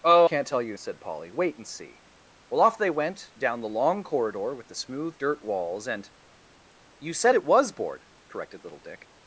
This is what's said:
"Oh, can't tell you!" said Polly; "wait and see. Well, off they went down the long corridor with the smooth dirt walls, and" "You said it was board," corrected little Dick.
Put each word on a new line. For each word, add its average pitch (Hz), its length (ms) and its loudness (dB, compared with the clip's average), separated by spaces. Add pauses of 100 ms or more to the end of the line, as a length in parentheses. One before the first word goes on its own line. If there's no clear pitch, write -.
"Oh, 170 240 8
can't 147 240 2
tell 131 140 0
you!" 107 160 -6
said 92 260 -10
Polly; 82 300 -8
"wait 160 260 -2
and 110 100 -16
see. - 360 -16 (460)
Well, 135 120 2
off 220 160 6
they 208 120 0
went 156 480 -4
down 120 240 -2
the 110 80 -6
long 147 340 0
corridor 113 520 -2
with 120 120 -16
the - 80 -18
smooth 151 420 -10
dirt 143 260 -4
walls, 98 440 -4
and" 107 240 -8 (880)
"You 160 140 -10
said 240 220 4
it 233 120 2
was 214 260 4
board," 76 340 -8 (220)
corrected - 360 -12
little 80 160 -16
Dick. - 340 -20 (140)